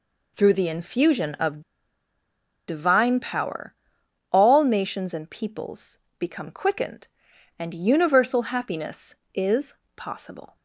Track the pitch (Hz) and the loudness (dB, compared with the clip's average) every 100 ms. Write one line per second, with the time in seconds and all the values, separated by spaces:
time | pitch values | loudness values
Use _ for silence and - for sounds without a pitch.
0 | _ _ _ - 202 190 175 160 170 240 | _ _ _ 4 4 4 0 -2 -4 2
1 | 320 247 151 - 160 151 - _ _ _ | 4 4 -2 -2 -4 -4 -20 _ _ _
2 | _ _ _ _ _ _ - 156 170 190 | _ _ _ _ _ _ -12 -4 2 2
3 | 240 247 - 160 143 - - _ _ _ | 2 0 -2 -4 -4 -8 -12 _ _ _
4 | _ _ _ 190 214 285 285 208 190 196 | _ _ _ 4 8 6 4 2 -2 -4
5 | 185 160 156 - 214 214 - - - - | -6 -6 -10 -8 -8 -6 -10 -10 -14 -18
6 | _ _ 175 - 156 - 381 403 - - | _ _ -8 -6 -12 -2 -2 -2 -8 -8
7 | - _ _ _ _ _ 170 170 185 302 | -20 _ _ _ _ _ -10 -2 2 4
8 | 349 269 247 247 226 247 240 160 - - | 4 4 4 -2 -2 -6 -6 -6 -6 -10
9 | - - _ - 190 233 285 - _ - | -14 -18 _ -4 0 0 -2 -12 _ -14
10 | - - - - - _ | -12 -10 -12 -14 -18 _